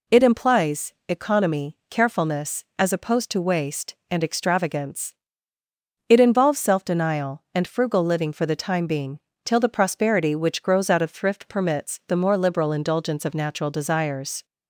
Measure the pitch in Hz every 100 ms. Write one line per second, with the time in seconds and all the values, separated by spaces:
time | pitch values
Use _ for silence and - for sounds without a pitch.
0 | _ 240 254 226 254 240 156 151 - _
1 | - 175 - 208 180 147 143 - _ -
2 | 233 - 160 147 147 - _ - 185 190
3 | - 240 - 196 175 175 143 - - -
4 | _ 175 160 - 185 185 165 147 139 -
5 | - _ _ _ _ _ _ _ _ _
6 | _ 233 247 233 277 285 - 190 - 170
7 | 160 151 139 143 _ 175 180 - 247 202
8 | 170 170 156 147 160 156 - 180 165 156
9 | 135 143 _ _ - 233 226 - 190 -
10 | 220 208 156 151 165 - - 190 196 175
11 | 165 - 196 202 - 202 180 147 - -
12 | - 175 185 202 180 175 151 151 151 160
13 | 160 147 151 151 151 - 147 151 147 160
14 | 151 135 139 - _ _